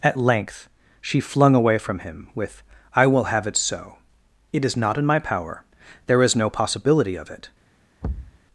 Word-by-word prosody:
At 150 -2 +2
length 120 -5 -1 0.3
she 140 - -1
flung 140 +1 +4
away 115 -3 +4
from - - -7
him, - - -15
with - - -9 0.3
"I 125 +1 +6
will 130 -4 +2
have 110 -1 -1
it 105 - -1
so." - - -3 0.6
"It 150 -3 -1
is 130 -1 -1
not 110 +2 -1
in 145 - -1
my 150 +1 +3
power 85 - -7 0.4
there 125 0 +4
is 125 0 +3
no 110 -1 +1
possibility 135 -9 0
of - - -13
it. - - -17
125 Hz, 175 wpm, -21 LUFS, 110-140 Hz, 0.6 s, I